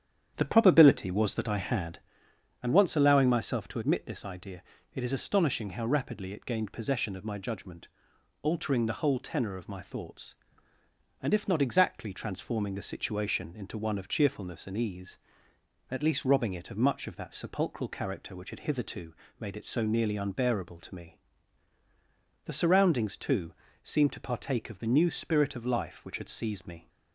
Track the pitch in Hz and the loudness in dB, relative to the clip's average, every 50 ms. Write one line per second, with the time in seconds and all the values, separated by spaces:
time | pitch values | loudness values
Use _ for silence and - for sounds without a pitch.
0 | _ _ _ _ _ _ _ - - - - 226 220 196 143 156 156 143 139 - | _ _ _ _ _ _ _ -2 -2 4 4 8 8 10 10 12 12 12 10 8
1 | - 92 92 101 110 101 - - - 110 104 98 95 - 127 101 85 82 82 - | -2 -2 2 2 2 2 2 -2 0 0 -2 -2 0 0 0 0 0 -4 -8 -12
2 | _ _ _ _ _ _ _ _ _ _ _ _ - 120 131 180 202 - - 156 | _ _ _ _ _ _ _ _ _ _ _ _ -2 4 4 4 4 4 2 4
3 | 143 143 143 139 135 127 123 117 110 - 135 113 - - - 120 110 131 175 - | 6 6 6 6 6 4 4 2 0 -2 -4 -6 -6 -6 -8 -4 0 0 0 0
4 | - - 98 - - 101 92 90 - 98 90 87 _ - - _ _ _ _ 135 | -2 -8 -10 -8 -8 -10 -10 -8 -10 -12 -12 -12 _ -20 -20 _ _ _ _ -6
5 | 123 120 135 127 - - - 202 175 139 - - 107 98 87 113 117 113 139 147 | -4 -2 -4 -4 -4 0 2 4 4 2 0 -2 -6 -6 -4 -4 -2 0 0 0
6 | - - 113 95 95 92 98 - - - 120 113 110 104 - - 110 143 135 - | -2 -4 -8 -8 -6 -8 -8 -8 -6 -4 -4 -4 -4 -4 -6 -6 -4 -2 -2 -2
7 | - 110 95 95 98 107 104 101 95 127 110 110 - 98 82 85 - - _ _ | -2 -6 -6 -8 -6 -6 -6 -6 -4 -6 -6 -6 -8 -12 -12 -14 -16 -20 _ _
8 | _ _ _ _ _ _ _ _ - 151 175 165 - - 131 120 117 110 104 - | _ _ _ _ _ _ _ _ -2 -2 -2 -2 0 0 2 2 2 0 0 0
9 | - 147 135 123 - - - 156 117 104 95 92 85 - 101 92 - - - 113 | 0 0 0 0 -2 -4 -2 -2 0 0 -4 -6 -8 -8 -8 -8 -8 -8 -8 -8
10 | 90 80 - - - - - _ _ _ _ _ _ _ _ _ _ _ _ _ | -8 -8 -12 -16 -18 -18 -20 _ _ _ _ _ _ _ _ _ _ _ _ _
11 | _ _ _ _ - 139 190 208 - - 180 135 139 123 107 185 180 - - - | _ _ _ _ 0 0 0 0 2 0 2 2 2 2 4 2 2 2 0 -8
12 | - 110 87 - - 110 95 - - - 120 110 104 101 95 98 - - - - | -8 -8 -6 -6 -6 -6 -6 -6 -4 -2 0 0 0 0 -2 -4 -6 -8 -8 -6
13 | - - 104 104 107 101 - - 87 82 87 107 101 - - 107 110 110 104 98 | -6 -4 -2 -2 -2 -2 -2 -4 -4 -8 -10 -10 -10 -8 -6 -4 -2 -2 -2 -2
14 | 92 - - - 147 135 - - 98 90 85 - - 98 95 110 120 107 90 90 | -4 -4 0 2 2 2 2 -2 -8 -8 -8 -8 -8 -6 -4 -2 -2 -4 -4 -10
15 | 90 - - _ _ _ _ _ _ _ _ _ _ _ _ _ _ _ 131 131 | -12 -14 -16 _ _ _ _ _ _ _ _ _ _ _ _ _ _ _ -6 -2
16 | 147 160 147 - - 131 139 131 131 104 92 87 85 - 98 101 120 139 135 - | 0 0 0 0 4 4 4 4 4 -2 -4 -6 -8 -8 -2 2 2 2 0 0
17 | - - 87 - 92 - - - - 113 - - 160 - - - 135 110 - - | -8 -10 -8 -10 -12 -10 -8 -10 -10 -8 -4 -4 -4 -4 -2 -6 -8 -8 -6 -6
18 | 117 95 95 - - - 95 90 90 - - 92 - - - 127 113 - - 101 | -4 -6 -6 -8 -10 -12 -12 -10 -10 -10 -12 -6 -4 -4 -4 -4 -4 -6 -8 -10
19 | 85 82 - _ - - _ _ 117 101 98 107 - - - 120 110 107 110 117 | -10 -12 -16 _ -20 -20 _ _ -10 -8 -8 -8 -8 -4 -2 0 0 2 2 2
20 | 113 107 104 104 101 101 95 - 127 123 117 101 87 85 87 85 - - - 87 | 2 0 0 -2 -2 -2 -2 0 0 0 0 0 -4 -8 -12 -16 -14 -12 -12 -12
21 | 85 82 - _ _ _ _ _ _ _ _ _ _ _ _ _ _ _ _ _ | -12 -14 -20 _ _ _ _ _ _ _ _ _ _ _ _ _ _ _ _ _
22 | _ _ _ _ _ _ _ _ _ - 147 - - 165 180 196 196 185 147 127 | _ _ _ _ _ _ _ _ _ -8 -2 0 2 4 6 6 6 6 4 2
23 | 107 107 - - - - 139 101 85 82 - _ _ _ _ _ _ - - 151 | 0 -2 -4 -6 0 0 0 0 0 -6 -12 _ _ _ _ _ _ -2 2 2
24 | 147 143 - - - - 123 - - - 135 117 _ - 104 - - 113 123 147 | 2 2 2 -4 -6 -6 -6 -6 -2 -4 -4 -4 _ -6 -10 -6 -2 2 4 4
25 | 175 170 - - - _ 165 151 147 139 - 120 113 123 123 104 82 - - - | 4 2 0 -4 -4 _ 2 2 2 2 -2 -6 -2 -2 -2 -2 -2 -6 -10 -14
26 | - 95 - - - - - - 117 110 104 95 - - 87 82 - _ _ _ | -12 -10 -10 -8 -8 -10 -8 -6 -4 -4 -4 -6 -8 -12 -12 -12 -16 _ _ _
27 | _ _ | _ _